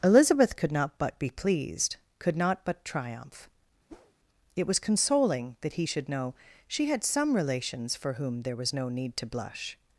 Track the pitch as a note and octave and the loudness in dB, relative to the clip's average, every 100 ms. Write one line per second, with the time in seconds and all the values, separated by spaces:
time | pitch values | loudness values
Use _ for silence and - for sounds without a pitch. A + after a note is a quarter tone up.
0 | F#3 A#3 D4+ C#4+ A#3 - D#3 D3 C#3+ _ | 10 10 10 6 4 4 -2 0 -4 _
1 | D3 - C3 - G3 E3+ - D#2+ - - | -6 -4 -8 -4 -2 -2 -4 -4 -4 -6
2 | _ _ F3+ D#3+ F3+ F#3+ - - - D#3 | _ _ -2 0 0 0 -4 -8 -6 -6
3 | B2 A#2 C3+ - - _ _ _ _ - | -6 -12 -16 -20 -20 _ _ _ _ -20
4 | _ _ _ _ _ - F#3 F#3+ - G#3+ | _ _ _ _ _ -4 -2 -2 0 0
5 | - C#4+ B3 B2+ B2 A#2 D#3 - D#3+ D#3 | 2 4 4 0 -4 -8 -6 -4 -2 -2
6 | C#3+ C#3 B2+ - - - _ - D4 C4+ | -4 -4 -4 -8 -20 -20 _ -4 0 0
7 | - C#4+ D4+ A#3 C#3+ B2+ - B2+ A#2+ - | 0 0 2 2 0 -2 -4 -6 -6 -6
8 | C#3+ B2 C#3 A#2+ B2+ A#2+ B2 C#3+ B2+ B2 | -6 -4 -4 -4 -6 -4 -4 -4 -4 -4
9 | C3 - A2+ A#2+ A2+ - - - _ | -6 -8 -6 -6 -8 -10 -12 -14 _